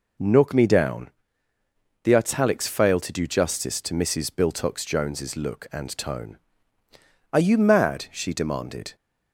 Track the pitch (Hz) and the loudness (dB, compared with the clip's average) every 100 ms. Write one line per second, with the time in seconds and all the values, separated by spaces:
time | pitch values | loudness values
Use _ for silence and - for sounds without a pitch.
0 | _ _ 98 123 143 131 113 101 71 58 | _ _ 4 4 6 2 4 4 2 -6
1 | 62 _ _ _ _ _ _ _ _ _ | -16 _ _ _ _ _ _ _ _ _
2 | - 117 - - 127 - - - 104 90 | 2 2 2 -2 0 0 -4 2 2 2
3 | - 90 87 - 87 - - - - 82 | -2 -6 -2 0 0 -2 -6 -8 -4 -2
4 | 87 82 76 - 85 - 73 - - 80 | -2 -2 -6 0 -2 0 -6 -6 -4 -4
5 | 73 71 67 78 71 58 - 76 67 - | -4 -6 -8 -6 -8 -8 -12 -10 -10 -10
6 | - 64 55 52 _ _ _ _ _ - | -8 -8 -12 -18 _ _ _ _ _ -20
7 | _ _ _ 151 175 226 214 208 87 67 | _ _ _ 0 2 4 6 4 4 -2
8 | - - - 82 78 67 64 58 - _ | -12 -8 -6 -4 -2 -4 -6 -12 -14 _
9 | _ _ _ | _ _ _